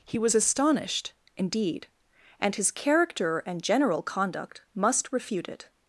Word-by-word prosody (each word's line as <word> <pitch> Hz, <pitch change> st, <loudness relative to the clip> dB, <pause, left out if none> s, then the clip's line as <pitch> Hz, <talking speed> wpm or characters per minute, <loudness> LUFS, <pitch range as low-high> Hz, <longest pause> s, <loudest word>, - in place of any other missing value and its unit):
He 240 Hz, -, -4 dB
was 230 Hz, 0 st, +3 dB
astonished, 275 Hz, +7 st, +2 dB, 0.2 s
indeed, 190 Hz, -2 st, -3 dB, 0.5 s
and 200 Hz, 0 st, 0 dB
his 205 Hz, -3 st, +2 dB
character 290 Hz, -, +1 dB
and 175 Hz, -2 st, -8 dB
general 255 Hz, +10 st, +2 dB
conduct 190 Hz, -2 st, -5 dB
must 220 Hz, +8 st, +1 dB
refute 245 Hz, -9 st, -4 dB
it. -, -, -14 dB
220 Hz, 135 wpm, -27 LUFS, 190-255 Hz, 0.5 s, was